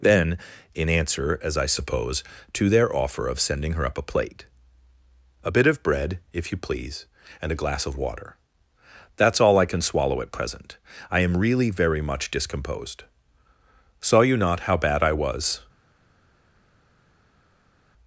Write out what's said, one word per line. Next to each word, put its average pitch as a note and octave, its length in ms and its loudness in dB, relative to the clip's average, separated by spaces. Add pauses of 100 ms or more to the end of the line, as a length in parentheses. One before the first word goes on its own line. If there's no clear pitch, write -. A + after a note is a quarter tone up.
Then, F2+ 380 4 (340)
in D#2+ 160 -2
answer, D#2 540 0
as D#2 140 -2
I C#2 100 -2
suppose, B1+ 560 -4 (300)
to G2+ 160 2
their A2+ 240 4
offer C2 340 -2
of B1+ 120 -4
sending D2+ 340 -2
her D2+ 120 -2
up B1+ 140 -6
a - 20 -8
plate - 460 -6 (960)
'A E2+ 80 -2
bit A#2+ 180 4
of D#3 160 2
bread, D#2 380 -2 (120)
if E2+ 200 -6
you G2 40 -6
please, B1+ 500 -10 (360)
and D#2 80 -6
a D2 60 -2
glass C#2+ 280 -4
of C2+ 120 -6
water; B1 400 -8 (800)
that's G#2+ 240 2
all G#2 180 8
I F#2 80 4
can F2 140 -2
swallow C#2 400 0
at - 100 -10
present. - 460 -10 (340)
I F2+ 80 0
am F2 180 2
really A#2 340 2
very D#2+ 300 0
much C#2+ 300 -4
discomposed. - 720 -8 (1000)
Saw A2+ 200 6
you C3 160 4
not F2+ 340 0
how F2+ 60 4
bad D2+ 260 0
I D#2 80 4
was? D2 520 -4 (2500)